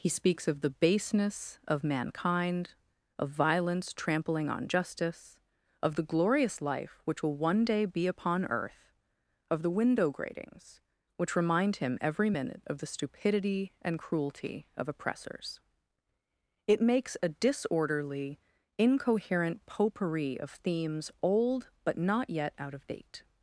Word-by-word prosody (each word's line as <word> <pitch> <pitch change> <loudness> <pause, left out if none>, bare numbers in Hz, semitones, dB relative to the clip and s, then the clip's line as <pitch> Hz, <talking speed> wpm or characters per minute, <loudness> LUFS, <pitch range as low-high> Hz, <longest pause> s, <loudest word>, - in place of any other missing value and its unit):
He 180 - +2
speaks 175 +1 +2
of 145 -3 0
the 145 -3 0
baseness 205 +5 +2
of 150 0 0
mankind, 175 +5 0 0.5
of - - -1
violence 175 +5 +2
trampling 155 -1 0
on - - -3
justice, 170 -2 -2 0.4
of 150 +1 +2
the 160 0 -2
glorious 210 - +3
life 145 -2 -5
which 160 - -2
will 150 -2 0
one 165 +9 +3
day 215 -2 +3
be 180 -2 -1
upon 180 0 0
earth, 115 - -4 0.6
of 165 -1 +1
the 175 - +1
window 225 +1 +4
gratings, 140 - -10 0.4
which 175 -1 -1
remind 175 +3 +3
him 130 -7 -2
every 180 +8 +2
minute 195 -11 -2
of - - -5
the 155 - -8
stupidity 195 +6 -1
and 170 -2 -2
cruelty 145 -4 -4
of - - -4
oppressors. - - -6 1.1
It 210 - +6
makes 240 +2 +3
a 175 - +3
disorderly, 150 - 0 0.4
incoherent 215 -7 +3
potpourri 160 - -1
of 145 - -8
themes 160 -3 -3
old 235 +7 +2
but 160 - 0
not 205 +9 +1
yet 150 -2 -2
out 140 0 -8
of 140 -1 -13
date. - - -11
170 Hz, 140 wpm, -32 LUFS, 150-200 Hz, 1.1 s, It